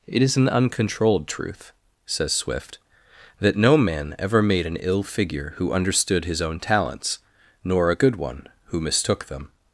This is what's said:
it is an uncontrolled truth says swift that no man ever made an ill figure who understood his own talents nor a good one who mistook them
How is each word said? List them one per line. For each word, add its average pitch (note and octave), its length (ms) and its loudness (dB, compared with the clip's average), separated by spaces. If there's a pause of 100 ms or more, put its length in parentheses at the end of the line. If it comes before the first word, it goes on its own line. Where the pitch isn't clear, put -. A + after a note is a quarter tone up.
it A#2+ 160 2
is C3+ 120 2
an C3 140 4
uncontrolled A2 760 0
truth - 460 -10 (320)
says - 280 -4
swift - 460 -6 (600)
that G2+ 160 2
no A#2 220 6
man D#2 400 0
ever G#2+ 240 2
made G2 240 2
an E2 120 -4
ill F#2+ 260 0
figure D#2 540 -4
who D#2 140 -2
understood F#2 540 0
his E2 160 -4
own D#2+ 180 -4
talents - 600 -2 (440)
nor F2+ 280 2
a F2 40 2
good C3 220 4
one C#2 320 -8 (180)
who F2 140 -4
mistook D#2+ 460 -2
them C#2+ 240 -12 (240)